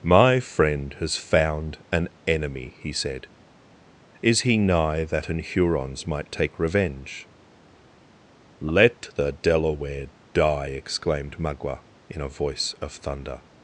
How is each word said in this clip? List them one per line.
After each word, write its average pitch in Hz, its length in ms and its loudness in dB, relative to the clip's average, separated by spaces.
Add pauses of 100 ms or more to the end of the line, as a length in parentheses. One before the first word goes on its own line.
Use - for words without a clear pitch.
"My 120 360 8
friend 73 560 0
has 82 200 -4
found 78 760 0
an 85 180 0 (160)
enemy," 71 540 -2
he 78 120 -8
said. 67 360 -8 (960)
"Is 113 180 4
he 120 160 2
nigh 80 480 2
that 78 240 -4
an 82 100 -2
Hurons 78 680 0
might 76 240 -4
take - 260 -2
revenge?" 82 720 -2 (1300)
"Let 90 560 2
the 71 160 -2
Delaware 71 760 -2 (260)
die!" 73 360 2
exclaimed 71 720 -6
Magua, 73 440 -6 (260)
in 78 140 -10
a 69 80 -6
voice - 500 -4
of 71 140 -10
thunder. 69 500 -10 (200)